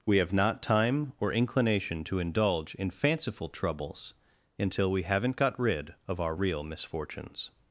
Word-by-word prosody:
We 105 -2 +5
have 90 0 +2
not 100 +3 +3
time 125 +6 +3
or 105 -2 +1
inclination 110 -8 +2
to 95 - -2
indulge 85 -2 +1
in 95 0 -2
fanciful 140 - 0
troubles 75 -3 -5 0.4
until 95 -1 +1
we 95 -1 +1
haven't 100 +8 +1
got 135 -2 +2
rid 85 -10 0
of 90 -2 -3
our 80 -1 -1
real 90 -3 -1
misfortunes. 80 +1 -7
100 Hz, 155 wpm, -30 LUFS, 85-115 Hz, 0.4 s, We